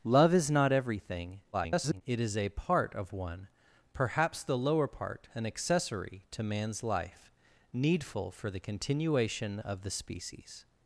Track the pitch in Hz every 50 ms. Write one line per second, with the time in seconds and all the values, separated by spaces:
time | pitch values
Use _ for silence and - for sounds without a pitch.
0 | - 113 120 135 160 170 175 185 156 143 147 147 139 135 135 135 131 123 110 101
1 | - - - 87 87 87 95 101 _ _ - 95 85 - 170 175 - 139 120 95
2 | _ - 123 113 117 107 101 110 101 101 - - - - 180 165 113 - - 110
3 | 101 - - 95 92 85 85 92 95 - _ _ _ _ _ _ _ _ _ -
4 | 135 113 - 156 160 165 - - - - 139 123 127 143 160 160 143 - - -
5 | 101 98 107 - - - - 117 113 110 - - - - 175 175 - - 120 95
6 | 90 90 95 95 - _ - - 110 104 104 104 107 110 107 - - 113 101 87
7 | 85 85 - - - - _ _ _ _ _ _ _ _ - 123 135 156 175 170
8 | 135 - - 104 92 92 - - - 104 95 95 - - 104 104 - - 139 147
9 | 160 160 151 131 113 104 - - 117 104 101 104 - - 101 95 95 98 - -
10 | - - - 85 - - - - - - - - - _ _ _ _